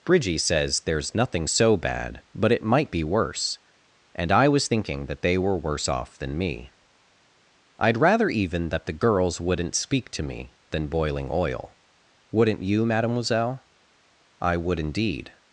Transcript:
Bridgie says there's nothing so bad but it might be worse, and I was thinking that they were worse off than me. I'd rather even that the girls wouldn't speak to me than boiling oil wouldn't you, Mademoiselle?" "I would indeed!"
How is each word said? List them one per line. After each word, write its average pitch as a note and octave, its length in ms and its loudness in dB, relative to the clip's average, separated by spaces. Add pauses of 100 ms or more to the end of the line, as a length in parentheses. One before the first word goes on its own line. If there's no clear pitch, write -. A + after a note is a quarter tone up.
Bridgie A2 360 2
says D2 400 0
there's D#2 340 -2
nothing F#2+ 340 -2
so A2+ 300 4
bad A#1+ 460 -4 (120)
but A2 200 2
it - 100 0
might A2+ 300 0
be E2+ 120 -2
worse, G2+ 540 -2 (580)
and F2 160 -2
I A#2 160 6
was C#3+ 220 2
thinking D2+ 400 -2
that C#2+ 160 -8
they F2+ 160 2
were F#2+ 180 0
worse D2+ 320 -4
off B1+ 300 -4
than C#2+ 200 -6
me. C2+ 340 -6 (1040)
I'd A2+ 200 2
rather G3 300 4
even E2+ 420 0
that E2 160 -4
the - 60 -4
girls F#2 480 2
wouldn't F2 360 -2
speak - 360 -2
to - 100 -6
me B1+ 320 -8 (160)
than D#2 180 -2
boiling C#2+ 420 -2
oil D2 420 -2 (600)
wouldn't G#2+ 300 2
you, G#2 220 0
Mademoiselle?" A#2 800 0 (760)
"I F2 160 0
would E2+ 240 0
indeed!" D2+ 520 -4 (220)